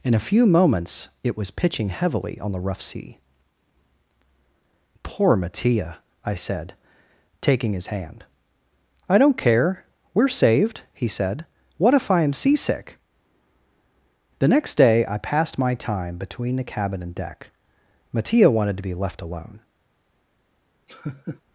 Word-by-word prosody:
In 120 -3 +2
a 110 - -2
few 225 +4 +5
moments 165 - +3
it - - -3
was 100 -3 -4
pitching 120 - -2
heavily 105 - -4
on 105 -1 -6
the 90 0 -7
rough 95 -1 -5
sea. - - -6 1.8
"Poor - - +2
Mattia," 95 0 -2 0.3
I - - -2
said, - - -1 0.7
taking 125 -6 +1
his 90 -2 -1
hand. 95 -7 -9 0.8
"I 200 +3 +5
don't 280 0 +5
care, 125 +11 +1 0.3
we're 255 +5 +3
saved," 205 - +3
he 120 - -4
said; 100 - 0 0.3
"what 230 - +4
if 270 -7 +2
I 180 -3 +4
am 145 -2 +1
seasick?" 275 - +2 1.4
The - - +2
next 300 - +2
day 115 -5 +6
I 105 +1 -5
passed 155 +7 -2
my 125 -1 0
time 95 -7 -6
between 120 +7 -6
the 130 -1 -6
cabin 100 -3 -5
and 85 0 -10
deck. - - -11 0.6
Mattia 205 - +4
wanted 105 -4 -1
to 100 0 -8
be 90 - -5
left 90 -2 -6
alone. 85 -1 -12
115 Hz, 135 wpm, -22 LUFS, -, 1.8 s, day